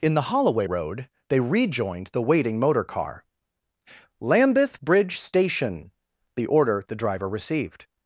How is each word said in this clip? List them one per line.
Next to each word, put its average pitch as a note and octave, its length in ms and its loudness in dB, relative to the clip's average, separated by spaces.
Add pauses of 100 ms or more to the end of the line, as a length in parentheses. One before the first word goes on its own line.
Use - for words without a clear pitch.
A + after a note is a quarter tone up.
In D#3 120 2
the D3 180 0
Holloway D#3+ 320 2
Road F2+ 480 -4 (200)
they C3 120 2
rejoined A#2+ 680 -2
the B2+ 120 -4
waiting A#2 380 2
motor C3 260 0
car. - 400 -8 (960)
"Lambeth B3+ 640 2
Bridge F3+ 360 2
Station," A2 720 -2 (440)
the A#2+ 100 -2
order A#2 420 2
the A2+ 80 -8
driver G2 360 -4
received. G#2+ 560 -6 (180)